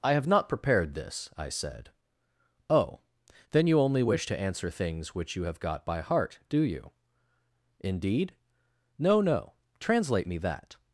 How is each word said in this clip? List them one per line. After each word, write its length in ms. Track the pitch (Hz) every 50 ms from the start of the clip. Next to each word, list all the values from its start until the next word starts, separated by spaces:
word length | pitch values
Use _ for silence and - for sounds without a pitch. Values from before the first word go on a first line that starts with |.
| -
"I 100 | 135 143
have 140 | 147 139
not 220 | 165 202 202 - -
prepared 440 | - - - 139 127 98 85 76 71
this," 360 | 78 73 - - - - - -
I 120 | - 80 69
said. 400 | - - - 73 62 55 - - _ _ _ _ _ _ _ _ _ _ _ _ _ _ _ -
"Oh! 320 | 156 147 90 - - - _ _ _ _ _ _ _ - _ _
Then 160 | - 151 165
you 120 | 170 160 151
only 240 | 135 135 135 131
wish 260 | 123 113 - - -
to 140 | - 98 -
answer 300 | 98 95 90 - - 85
things 460 | - - 95 82 80 80 78 - -
which 200 | 92 82 - -
you 80 | 92 87
have 160 | 85 82 -
got 260 | - 82 78 - _
by 160 | - 85 82
heart, 380 | 78 - 170 156 95 - - - _ _
do 120 | 147 151
you? 300 | 156 117 85 - - - _ _ _ _ _ _ _ _ _ _ _ _ _ _ _ _ _ _
Indeed? 560 | - 98 95 90 87 95 104 139 190 180 - _ _ _ _ _ _ _ _ _ _ _ _ -
No, 220 | 147 185 208 214
no; 320 | 202 175 143 85 - - _ _ _ _ _ _
translate 480 | - - 226 240 202 139 120 95 82
me 100 | 87 87 82
that." 380 | 85 90 73 - _ _ - _ _ _